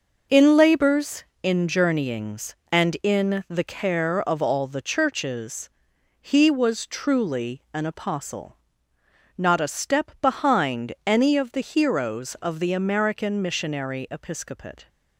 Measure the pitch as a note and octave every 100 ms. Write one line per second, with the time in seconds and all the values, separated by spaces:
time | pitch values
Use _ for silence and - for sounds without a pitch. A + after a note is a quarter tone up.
0 | _ _ _ C#4 D4 D4+ D#4 D#4+ C#4 D4
1 | C#4+ - - _ F#3 F3+ F3 E3 F3 D#3
2 | C3 A2+ G#2+ G#2+ - - _ E3+ E3+ -
3 | G#3 G3+ G3 G3 - F3 - - G3 E3+
4 | E3 F3+ - D#3 C3 C#3 C3+ C#3 - -
5 | D#4 - C#3 A#2+ A2+ - - _ _ _
6 | _ _ - C#4+ D#4 C4+ B3 A3 - -
7 | - C4 G3+ C3 A#2+ C3 _ D#3 D#3 -
8 | - D3+ - G#2+ - _ _ _ _ _
9 | _ _ _ - F3+ F3 D3 - - C#4+
10 | - _ C4+ - C#4+ A3+ C#3+ A#2+ A#2+ -
11 | - A3+ C#4 C#4+ B3 C4+ - D#4 D4+ E3
12 | A#2+ A2 B2+ - E3+ D#3+ F3 F#3 F#3+ G#3
13 | G#3+ G#3 G#3 G3+ F3+ - D#3+ C#3+ C3+ C3
14 | C3 D3 - E3 - - - - - _
15 | _